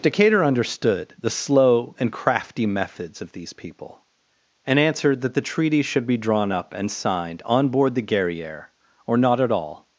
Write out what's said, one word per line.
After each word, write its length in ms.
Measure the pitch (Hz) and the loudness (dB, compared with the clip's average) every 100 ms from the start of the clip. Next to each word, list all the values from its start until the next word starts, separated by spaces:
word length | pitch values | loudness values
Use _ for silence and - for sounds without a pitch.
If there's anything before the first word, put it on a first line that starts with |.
Decatur 420 | 156 - 214 214 | 0 4 4 4
understood 720 | 151 123 113 - 120 92 - - | 4 2 0 0 0 0 -4 -6
the 100 | 113 | -6
slow 640 | - - 139 131 120 120 - | -4 2 4 6 4 0 -4
and 120 | 120 | -4
crafty 540 | - - 117 - - | -2 -2 -2 -4 -4
methods 560 | 110 98 92 - 85 - | -2 0 -4 -8 -12 -12
of 100 | 92 | -14
these 200 | 95 85 | -12 -14
people, 520 | - 90 - - - _ _ _ _ _ _ | -14 -18 -16 -18 -18 _ _ _ _ _ _
and 140 | - 135 | 0 2
answered 420 | 156 147 147 131 | 2 2 0 0
that 120 | 127 | -2
the 80 | 143 | -4
treaty 400 | - - 160 151 | -4 -2 0 0
should 260 | 139 135 120 | 0 -2 0
be 100 | 120 | -2
drawn 340 | 110 107 101 | 2 0 0
up 220 | 92 - | -2 -6
and 160 | 98 101 | -8 -6
signed 520 | - 110 90 85 85 | -4 -2 -2 -4 -10
on 240 | - 123 139 | 0 2 2
board 260 | 131 135 | 2 0
the 80 | 123 | 0
Guerrière 640 | 107 104 90 82 80 78 - _ _ _ - | -2 0 0 -4 -10 -12 -18 _ _ _ -2
or 100 | 117 | 2
not 240 | 127 120 | 2 2
at 120 | 123 | 0
all. 360 | 101 78 78 _ | 0 -2 -12 _